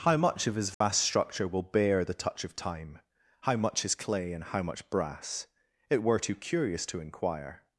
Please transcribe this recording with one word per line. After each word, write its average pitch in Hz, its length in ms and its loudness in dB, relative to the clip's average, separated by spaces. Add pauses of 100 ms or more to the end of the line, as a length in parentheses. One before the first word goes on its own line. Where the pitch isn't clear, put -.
How 165 160 4
much 160 300 2
of 110 80 0
his 101 160 -2
vast 104 300 2
structure - 460 0
will 92 140 0
bear 98 420 4
the 87 120 -2
touch - 280 -4
of - 120 -10
time, 80 460 -8 (400)
how 131 140 2
much 110 300 0
is 98 80 0
clay 92 400 -2
and 82 140 -8
how 98 160 -2
much 85 280 -6
brass, - 580 -2 (420)
it 127 120 2
were 113 180 4
too 101 160 -2
curious 123 500 -2
to 87 160 -8
inquire. 78 640 -6 (160)